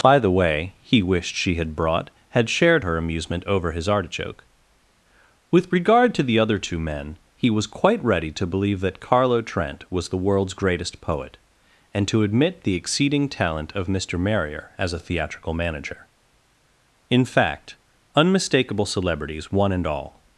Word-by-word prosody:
(By 135 +2 +9
the 100 -9 +3
way, 90 -1 +1
he 125 -6 +4
wished 90 -1 -1
she 95 -3 +1
had 80 -2 -4
brought 80 0 -1 0.2
had 120 -2 +2
shared 165 +5 +5
her 80 -1 -1
amusement 80 +2 -4
over 95 -5 0
his 85 +3 -6
artichoke.) 105 -5 -2 1.1
With 180 +1 +4
regard 220 +6 +5
to 165 - +2
the 115 -4 +2
other 110 -1 +3
two 85 -3 -5
men, 75 -1 -7 0.2
he 125 - +1
was 105 0 0
quite 195 - +2
ready 80 -2 +1
to 90 +5 -4
believe 100 +2 -1
that 95 -2 -3
Carlo 125 -2 +3
Trent - - -6
was 90 -1 -4
the 95 -1 -3
world's 95 -1 +1
greatest 90 -2 -2
poet, - - -6 0.6
and 100 0 0
to 110 +2 +2
admit 145 - +1
the 95 -3 0
exceeding 140 - +1
talent 80 - -3
of 95 -2 -4
Mister 95 -2 -3
Marrier 90 -6 -2
as 90 -2 -2
a 85 - -6
theatrical 85 -2 -5
manager... 80 -4 -6 1.0
In 125 +1 +5
fact, 125 - 0 0.4
unmistakable 145 - +3
celebrities, 80 -6 -4
one 100 0 +2
and 90 -1 -2
all! 75 -1 -6
95 Hz, 165 wpm, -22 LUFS, 85-120 Hz, 1.1 s, By